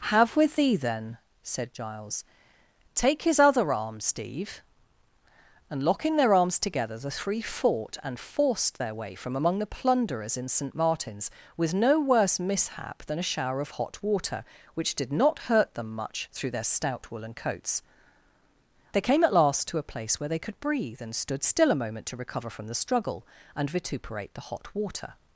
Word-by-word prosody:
"Have 225 +2 +5
with 310 0 +4
thee 275 -6 +4
then," 115 - -4 0.2
said - - -5
Giles: 110 -1 -6 0.7
"Take 275 +5 +3
his 330 -3 +4
other 285 -6 +7
arm, 110 0 -4
Steve;" - - -4 1.1
and 140 -2 -5
locking 310 - +1
their 255 -8 +6
arms 180 -1 +5
together 115 - -2
the 140 +4 -7
three 205 +9 -4
fought 205 - -1
and 135 -4 -7
forced 275 -7 +1
their 110 - -5
way 100 -5 -9
from 125 +6 -7
among 170 +8 +1
the 210 - -3
plunderers 220 - 0
in 125 +1 -6
Saint 135 +1 +1
Martin's 155 -11 0 0.3
with 165 0 0
no 250 +10 +4
worse 235 - +4
mishap 195 +1 -1
than 150 +2 -4
a 180 - -1
shower 130 +1 -3
of 145 - -5
hot - - -7
water, 205 -3 -1 0.3
which 165 - -1
did 140 -2 -4
not 285 - +2
hurt 220 -2 +4
them 110 -2 -8
much 110 -1 -6
through - - -5
their - - -4
stout - - +1
woollen 110 0 -10
coats. - - -2 1.1
They 200 - +3
came 280 - +4
at - - +3
last 150 -6 +5
to 165 - -2
a - - -5
place 110 -4 -1
where 145 - -4
they 165 0 -2
could 215 - -11
breathe, 270 - -3
and 115 -1 -8
stood 115 +6 0
still 320 -2 +6
a 140 -6 0
moment 110 -1 -8
to 125 - -6
recover 120 -2 -7
from 110 0 -12
the 115 - -8
struggle, 245 - 0 0.3
and 145 -1 -2
vituperate 180 +4 -6
the - - -12
hot - - -11
water. 205 -2 -6
165 Hz, 180 wpm, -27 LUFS, -, 1.1 s, other